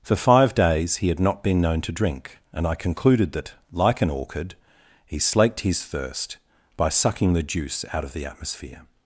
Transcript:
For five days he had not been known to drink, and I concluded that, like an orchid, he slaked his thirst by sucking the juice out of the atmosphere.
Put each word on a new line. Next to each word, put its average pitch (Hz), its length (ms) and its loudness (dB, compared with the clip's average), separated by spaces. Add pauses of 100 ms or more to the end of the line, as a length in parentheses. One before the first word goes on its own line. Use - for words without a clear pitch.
For - 140 2
five 131 400 6
days 85 420 2
he 90 120 0
had 82 100 0
not 98 240 0
been 92 180 2
known 82 200 2
to - 100 -6
drink, 80 480 -4 (120)
and 85 160 -4
I 82 80 0
concluded 107 580 2
that, - 200 -8 (180)
like 90 300 0
an 90 80 0
orchid, 73 460 -8 (500)
he 76 140 -8
slaked 113 420 2
his 90 220 -2
thirst - 540 -10 (380)
by 80 140 0
sucking 101 440 2
the 85 100 2
juice 73 500 -8
out 76 100 -4
of 67 100 -12
the 73 120 -8
atmosphere. 65 580 -14 (220)